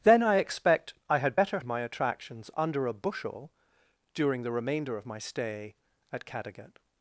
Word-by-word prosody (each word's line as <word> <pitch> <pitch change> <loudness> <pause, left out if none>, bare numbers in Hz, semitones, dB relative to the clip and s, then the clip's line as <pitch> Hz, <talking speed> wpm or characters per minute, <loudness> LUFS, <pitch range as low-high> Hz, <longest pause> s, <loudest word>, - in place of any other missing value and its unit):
"Then 230 +2 +10
I 210 -3 +6
expect 170 -3 +3 0.2
I 150 - +6
had 140 +4 0
better 195 +1 +3
my 120 0 -3
attractions 115 -1 -4
under 155 -5 0
a 115 - -2
bushel 100 - -6 0.6
during 140 -5 +1
the 120 0 -4
remainder 125 0 -2
of 105 - -14
my 110 0 -9
stay 105 -1 -6 0.4
at - - -7
Caddagat?" - - -11
135 Hz, 165 wpm, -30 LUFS, 115-160 Hz, 0.6 s, Then